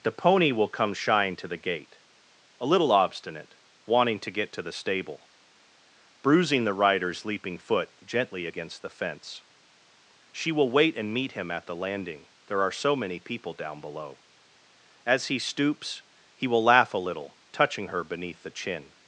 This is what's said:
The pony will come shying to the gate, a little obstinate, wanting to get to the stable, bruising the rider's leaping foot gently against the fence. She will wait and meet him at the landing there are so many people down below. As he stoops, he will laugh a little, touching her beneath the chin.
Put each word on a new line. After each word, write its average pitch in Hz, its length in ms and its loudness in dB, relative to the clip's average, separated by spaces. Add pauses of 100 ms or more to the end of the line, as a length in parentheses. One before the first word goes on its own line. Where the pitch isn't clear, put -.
The 110 80 0
pony 175 400 4
will 110 180 2
come 104 260 0
shying 101 420 2
to - 100 -12
the 87 100 -6
gate, 82 420 -8 (600)
a 123 60 -6
little 156 260 4
obstinate, 90 600 0 (320)
wanting 117 360 2
to 107 100 -10
get 101 220 -4
to 90 100 -10
the 85 80 -8
stable, 85 560 -6 (960)
bruising 143 420 4
the 104 80 2
rider's 95 500 4
leaping 98 360 -6
foot 95 300 0 (140)
gently 98 440 -4
against 82 360 -10
the 80 80 -12
fence. - 540 -10 (880)
She - 220 -6
will 143 180 4
wait 151 260 4
and 107 160 -4
meet 127 200 -4
him 90 180 -8
at 85 160 -6
the 85 100 -8
landing 92 500 -6 (200)
there 98 160 0
are 92 80 2
so 143 260 0
many 92 220 -6
people 113 340 -10
down 76 260 -10
below. 76 420 -12 (840)
As 127 220 2
he 131 120 -2
stoops, - 640 -2 (340)
he 131 120 -6
will 117 180 2
laugh 120 300 6
a 101 40 0
little, 80 360 -6 (180)
touching 104 360 0
her 90 140 -4
beneath 85 400 -8
the - 80 -10
chin. 78 420 -8 (140)